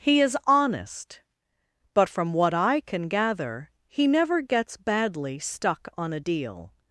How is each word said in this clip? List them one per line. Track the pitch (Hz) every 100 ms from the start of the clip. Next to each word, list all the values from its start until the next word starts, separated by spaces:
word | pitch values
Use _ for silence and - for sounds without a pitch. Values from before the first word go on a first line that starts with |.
He | - 285
is | 277 247 -
honest, | 277 285 160 - - - - _ _ _ _ _ _ _
but | - 190
from | - 170
what | 165 175
I | 170 202 294
can | - 180 170
gather | 202 220 190 127 113 143 _ _
he | - 285
never | 302 330 349
gets | 269 240 226 -
badly | - 214 220 160 139 139
stuck | - - 196 160 - -
on | 165
a | 156
deal. | 147 165 123 90 85 _ _